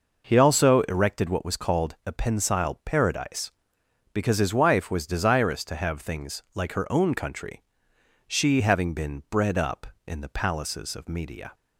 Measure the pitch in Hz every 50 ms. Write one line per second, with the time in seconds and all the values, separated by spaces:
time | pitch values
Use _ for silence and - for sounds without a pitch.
0 | _ _ _ _ _ - 117 120 135 147 143 - 143 135 127 127 - - 92 90
1 | 101 104 - - 98 82 90 85 - 90 - - - - 87 85 82 80 - _
2 | _ 95 - - - 120 113 104 - - 107 92 87 73 69 _ _ - - 156
3 | 127 90 - - - - - - - - _ _ _ _ _ _ _ _ _ _
4 | _ _ _ 107 - 120 110 98 104 92 101 120 151 170 143 98 - - 98 90
5 | 76 - 90 85 90 110 123 131 117 90 71 - - - 82 76 95 85 80 76
6 | - - 82 76 73 - - - _ _ _ 95 90 85 - 98 - - - 160
7 | 190 180 139 - - 71 - - - - - - _ _ _ _ _ _ _ _
8 | _ _ _ _ _ _ - - - 147 139 135 104 110 101 87 92 85 80 80
9 | 78 73 71 71 - _ - 107 107 104 90 92 80 65 - _ - - - _
10 | _ - 82 76 73 69 _ - - 98 82 76 73 - - - 53 - - -
11 | - - 85 85 80 71 - - - - - _ _ _ _